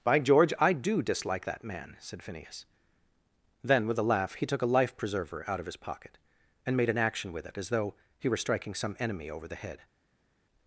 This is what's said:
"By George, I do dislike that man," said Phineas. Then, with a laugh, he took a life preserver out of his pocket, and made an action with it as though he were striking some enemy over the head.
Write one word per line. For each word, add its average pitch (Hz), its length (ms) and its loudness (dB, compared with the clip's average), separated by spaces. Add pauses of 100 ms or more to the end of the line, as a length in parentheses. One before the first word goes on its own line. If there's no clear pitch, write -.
"By 127 140 4
George, 143 400 8
I 175 160 4
do 165 300 0
dislike 95 420 -2
that - 220 -8
man," 78 340 -10
said - 240 -14
Phineas. - 420 -14 (960)
Then, 120 220 4
with 110 140 0
a 110 100 2
laugh, 95 260 2
he - 100 -2
took 135 160 -2
a 123 120 2
life 127 220 2
preserver 90 540 -4
out 95 100 -2
of 85 60 -8
his 85 120 -10
pocket, - 400 -12 (480)
and 131 120 0
made 117 120 4
an 110 80 0
action 110 360 -2
with 80 120 -8
it 82 120 -12
as 98 120 -8
though 107 260 -2 (220)
he - 120 -2
were 113 80 2
striking 107 380 -2
some 104 240 -4
enemy 95 300 -4
over 78 180 -8
the 82 100 -10
head. 85 240 -10 (840)